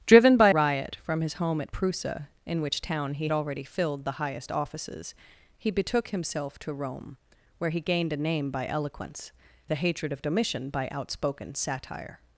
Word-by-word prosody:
Driven 235 +3 +12
by 220 -4 +10
riot 145 -5 +2
from 160 -1 -1
his 160 0 -2
home 165 -3 -1
at 140 - -8
Prusa, 185 -6 -3 0.2
in 170 0 -2
which 145 -2 -1
town 145 -4 -3
he 155 +1 -3
already 150 -3 -1
filled 145 -1 -3
the 135 - -2
highest 140 -2 -5
offices, 150 +1 -5 0.4
he 220 - -1
betook 215 +4 0
himself 155 -7 -4
to 155 - -6
Rome, 140 0 -8 0.4
where 165 -1 -1
he 170 +1 -2
gained 170 -1 0
a - - -1
name 150 -2 -1
by 130 -1 -3
eloquence, 150 -2 -6 0.3
the 155 - -1
hatred 160 -2 -1
of 140 - -8
Domitian 150 - 0
by 135 -2 -3
outspoken 140 +1 -5
satire. 135 -2 -5
150 Hz, 175 wpm, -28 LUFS, 140-170 Hz, 0.4 s, Driven